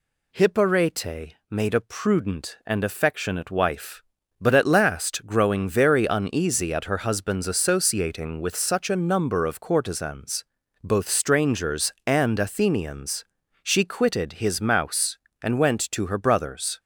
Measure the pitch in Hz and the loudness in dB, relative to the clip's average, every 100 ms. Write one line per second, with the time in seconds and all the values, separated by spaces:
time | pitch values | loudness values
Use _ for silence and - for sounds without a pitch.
0 | _ _ _ - 202 - 202 185 165 - | _ _ _ 2 2 4 2 4 2 -2
1 | 87 80 78 - _ 107 107 117 _ - | -8 -8 -12 -16 _ -2 0 0 _ -4
2 | 214 190 101 85 - - - 107 101 - | 2 2 0 -6 -8 -16 -4 -2 -2 0
3 | 151 - - 90 82 92 90 73 - - | -2 0 -4 -4 -2 0 0 0 -12 -18
4 | _ _ _ _ 95 135 - 175 202 87 | _ _ _ _ 4 4 4 4 2 0
5 | - - 107 110 104 101 95 101 143 143 | -6 -6 -2 2 2 2 0 2 4 4
6 | 95 104 98 143 185 123 85 78 - 98 | 2 0 0 0 0 0 -2 -4 -2 -4
7 | 113 101 101 95 90 90 - 185 - 107 | -2 -2 -2 -4 -2 0 0 2 2 0
8 | 85 80 80 80 90 - - 180 - 190 | -2 -4 -8 -4 -6 -4 -2 -2 -2 -2
9 | 170 190 151 92 80 - - 165 127 82 | 0 0 0 0 -2 -4 0 0 0 -6
10 | 78 71 - - _ _ _ _ 95 107 | -6 -8 -8 -10 _ _ _ _ 0 0
11 | - - - 143 151 110 82 76 - _ | 2 -2 2 4 4 0 -2 -2 -4 _
12 | - 143 123 107 101 - 208 127 78 69 | 0 2 2 0 -2 0 0 2 -4 -8
13 | 69 - - _ _ _ - 202 190 - | -8 -8 -10 _ _ _ -2 0 0 0
14 | 240 - 78 - 110 87 110 107 76 - | 0 0 -4 -2 -2 0 2 2 0 -2
15 | - - _ _ 104 123 151 113 - - | -2 -6 _ _ -2 2 2 2 -2 -4
16 | 92 101 127 107 76 65 - - | -4 0 2 2 0 -6 -6 -6